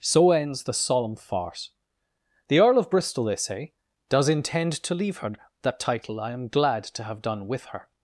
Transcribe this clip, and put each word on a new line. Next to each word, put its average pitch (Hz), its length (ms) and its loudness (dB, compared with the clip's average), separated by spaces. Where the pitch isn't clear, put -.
So 175 300 6
ends 147 320 0
the 127 100 -6
solemn 117 420 0
farce. - 540 -6
The 143 120 4
Earl 247 200 8
of 202 120 0
Bristol, 165 360 0
they 101 100 0
say, 107 380 -8
does 139 200 2
intend 160 440 0
to - 220 -6
leave 185 240 -4
her 107 160 -8
that - 160 -2
title.... 110 420 -4
I 113 120 -6
am 123 160 -10
glad 127 360 0
to - 200 -12
have 107 180 -10
done 107 240 -4
with 123 200 -6
her." - 240 -14